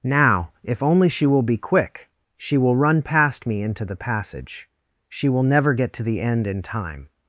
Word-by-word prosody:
"Now, 130 - +3
if 120 +1 -5
only 175 +5 +4
she 145 -1 +1
will 140 -1 +3
be 115 0 0
quick, - - -2 0.3
she 145 - -2
will 125 -2 +3
run 150 +3 +3
past 150 -3 +1
me 110 -4 -3
into 110 +1 -5
the 100 0 -9
passage. 95 - -8 0.4
She 140 - -2
will 130 0 +1
never 145 +1 +3
get 125 -1 -2
to 115 - -7
the 115 -1 -3
end 115 -2 -1
in 95 -1 -5
time. 80 -10 -9
120 Hz, 200 wpm, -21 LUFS, 105-140 Hz, 0.4 s, only